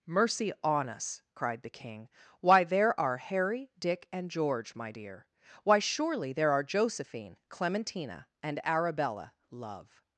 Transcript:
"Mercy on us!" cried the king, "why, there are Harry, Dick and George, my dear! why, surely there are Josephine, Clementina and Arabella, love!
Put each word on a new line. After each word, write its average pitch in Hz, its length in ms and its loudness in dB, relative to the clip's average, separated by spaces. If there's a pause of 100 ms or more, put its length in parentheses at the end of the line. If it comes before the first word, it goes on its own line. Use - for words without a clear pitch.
"Mercy 202 460 0 (120)
on 147 260 2
us!" - 340 -10 (120)
cried 120 280 -4
the 113 60 -10
king, 113 400 -14 (300)
"why, 185 240 8
there 196 360 2
are 131 180 0
Harry, 190 600 -4
Dick 175 340 -4
and 180 200 -8
George, 139 440 -2
my 113 160 -10
dear! 104 380 -14 (360)
why, 208 160 8
surely 220 540 -2
there 156 180 4
are 139 120 4
Josephine, 135 720 -2 (120)
Clementina 175 800 -4 (160)
and 151 220 -4
Arabella, 151 680 0 (180)
love! 107 520 -14 (160)